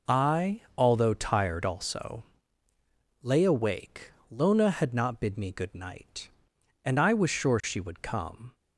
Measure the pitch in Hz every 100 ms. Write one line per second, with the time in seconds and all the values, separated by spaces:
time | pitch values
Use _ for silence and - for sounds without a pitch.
0 | - 131 143 160 190 214 _ - 123 117
1 | 113 107 - 107 95 82 92 85 - -
2 | - 113 - _ _ _ _ _ _ _
3 | _ _ 123 143 190 139 110 92 - -
4 | - _ _ 113 170 220 214 165 147 120
5 | 123 120 107 98 104 - 113 90 90 92
6 | - - - _ _ _ _ _ 135 131
7 | 175 226 175 - 139 117 - 104 92 92
8 | - 110 82 - 120 _ _